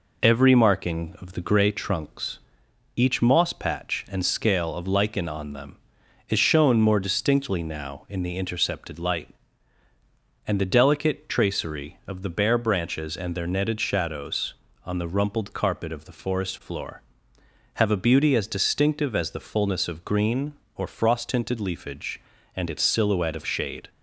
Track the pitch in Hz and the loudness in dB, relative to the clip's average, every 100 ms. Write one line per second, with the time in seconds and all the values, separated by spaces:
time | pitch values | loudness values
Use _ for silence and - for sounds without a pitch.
0 | _ _ 113 117 131 127 113 92 87 82 | _ _ 4 6 6 8 6 4 0 -2
1 | 82 87 90 95 87 104 101 104 - 87 | -4 -8 -8 -8 2 4 4 0 -2 -2
2 | 78 - - - _ _ _ _ _ - | -4 -10 -12 -12 _ _ _ _ _ 0
3 | 127 - 120 151 175 - 85 76 - - | 0 2 4 4 2 -2 -4 -4 -6 -8
4 | - 95 87 - 110 95 82 78 90 98 | -4 -4 -2 0 0 2 0 -4 0 2
5 | 107 98 85 76 73 71 71 - _ _ | 2 -2 -4 -4 -8 -10 -12 -16 _ _
6 | _ _ _ 110 - 160 147 117 107 104 | _ _ _ 0 4 4 6 6 6 4
7 | 95 - - 139 135 90 80 76 69 69 | 0 -2 2 2 2 -4 -2 -6 -8 -12
8 | - 101 90 87 92 87 - 78 - 82 | -6 -4 -2 -4 -4 -2 -4 -4 -10 -4
9 | 87 85 65 _ _ _ _ _ _ _ | -2 -2 -6 _ _ _ _ _ _ _
10 | _ _ _ _ - 101 92 120 135 147 | _ _ _ _ -2 0 2 4 4 4
11 | 160 147 - - 104 - 82 73 73 - | 0 -4 -4 0 0 0 -4 -6 -8 -12
12 | - 92 92 85 104 120 117 92 85 - | -12 -6 -4 0 2 2 2 0 -2 -6
13 | 78 82 87 85 85 95 98 110 - 98 | -6 -6 -4 -4 -2 -2 -2 -2 -2 -2
14 | 85 76 71 - - - _ _ - 90 | -2 -6 -8 -8 -8 -12 _ _ -6 -4
15 | 85 95 104 113 101 - 101 87 82 76 | 0 0 0 -2 -6 -2 -2 -2 -6 -8
16 | - - 95 92 95 - - 107 69 - | -12 -10 -4 -2 -4 -8 -8 -8 -8 -12
17 | _ _ _ _ _ _ _ - 107 101 | _ _ _ _ _ _ _ -2 0 2
18 | 110 131 151 123 98 95 - - 147 147 | 4 4 4 0 -2 -4 -4 2 0 2
19 | 143 104 98 - - 107 101 92 - 80 | -2 -2 -2 -6 -4 0 0 0 -4 -8
20 | - 104 107 123 147 147 _ - 92 - | -2 0 2 0 -4 -8 _ -8 -8 0
21 | 113 120 - 123 117 117 98 85 71 73 | 0 0 -2 -4 -2 -2 -2 -4 -8 -8
22 | - - _ _ _ - 87 76 - - | -10 -10 _ _ _ -6 -6 -2 -2 2
23 | 104 95 82 78 - - 73 69 - _ | 2 2 0 -2 -6 -6 -6 -8 -14 _